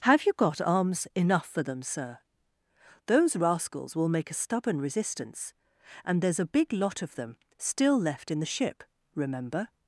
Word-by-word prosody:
"Have 275 +5 +7
you 405 - +5
got 185 - +2
arms 185 0 +2
enough 180 -2 +3
for 160 - -2
them, 130 -2 -7
sir? 130 -3 -6 0.9
Those 305 +9 +5
rascals 170 -2 -1
will 165 0 +1
make 165 -1 -1
a - - -5
stubborn 230 -1 -1
resistance, 145 +10 -4 0.5
and 180 -1 +1
there's 180 -2 +1
a 185 - +2
big 305 - +2
lot 200 -3 -1
of 170 -5 -8
them 115 -3 -9 0.2
still 275 -1 +3
left 155 -5 -3
in 155 - -1
the 155 - -1
ship, - - -2 0.3
remember!" 135 - -4
175 Hz, 170 wpm, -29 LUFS, 150-215 Hz, 0.9 s, Have